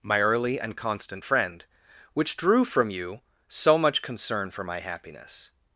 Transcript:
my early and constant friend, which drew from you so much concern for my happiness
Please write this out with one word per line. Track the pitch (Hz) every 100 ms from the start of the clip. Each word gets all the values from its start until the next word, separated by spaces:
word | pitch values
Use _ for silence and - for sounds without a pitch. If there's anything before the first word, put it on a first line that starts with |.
my | 107 104
early | 104 117 123 135
and | 113
constant | 104 117 104 - 95
friend, | - 131 92 85 - _ _ - -
which | - 151 -
drew | 170 233
from | 247 139 110
you | 92 90 104 _ _ _
so | - 160 160
much | 156 -
concern | - 117 - 107 95
for | -
my | 90 87
happiness | 90 85 85 65 - - - _ _